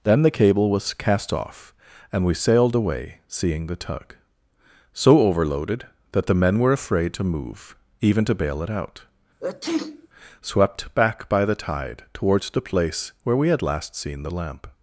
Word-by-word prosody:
Then 105 +8 +5
the 160 - +6
cable 105 -3 +4
was 100 -1 -1
cast 105 +1 -1
off - - -7 0.4
and 95 -2 0
we 90 - +2
sailed 120 +7 +4
away 115 -4 -2
seeing 80 -1 -3
the 90 - -6
tug, 85 - -10 0.8
so - - +8
overloaded 80 -6 0 0.3
that - - 0
the - - +3
men 90 +3 +3
were 130 +2 +5
afraid 85 -10 -1
to - - -5
move 85 -6 -6 0.3
even 110 +1 +3
to - - +1
bail 75 0 -3
it 85 - -6
out, 105 -3 -7 1.4
swept - - 0
back 110 -1 +2
by 100 -1 +3
the 105 0 0
tide - - -7
towards 95 0 +1
the - - -2
place 85 -4 -2
where 120 +1 +2
we 150 +5 +3
had 165 - +2
last 75 +1 -4
seen 70 -1 -7
the 80 - -7
lamp. 85 -2 -8
100 Hz, 170 wpm, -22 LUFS, 85-110 Hz, 1.4 s, so